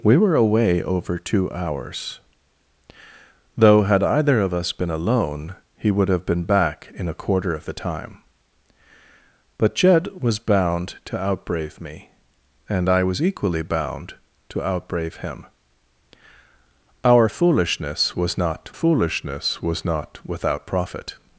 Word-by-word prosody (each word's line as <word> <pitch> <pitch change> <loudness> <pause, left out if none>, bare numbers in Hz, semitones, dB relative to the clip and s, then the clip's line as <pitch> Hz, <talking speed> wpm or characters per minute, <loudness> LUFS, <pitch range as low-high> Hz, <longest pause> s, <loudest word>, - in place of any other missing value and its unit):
We 110 +5 +7
were 185 -3 +4
away 110 -6 +4
over 90 -1 -3
two 95 -1 -1
hours, 80 -5 -6 1.3
though 105 -1 +8
had 100 -1 +3
either 145 +3 +3
of 95 -2 -1
us 85 0 -1
been 85 0 -4
alone 80 -2 -2 0.2
he 105 - +1
would 100 -1 +1
have 90 -1 0
been 85 -1 0
back 90 -5 +1
in - - -5
a 80 - -4
quarter 95 -1 -1
of 75 - -8
the - - -6
time. - - -8 1.4
But 110 - +2
Jed 185 +1 +4
was 115 -3 +1
bound 90 -6 0
to - - -5
outbrave 85 -5 -4
me, - - -14 0.6
and 90 0 0
I 95 0 +4
was 95 +5 -1
equally 100 - 0
bound 80 -5 -5 0.3
to - - -5
outbrave 85 -3 -4
him. - - -9 1.6
Our 120 -3 +7
foolishness 90 - +1
was 90 0 -1
not 85 -3 -3
foolishness 85 - 0
was 85 -1 -3
not 80 -4 -4
without - - -3
profit. 90 -1 -5
90 Hz, 135 wpm, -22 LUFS, 85-110 Hz, 1.6 s, though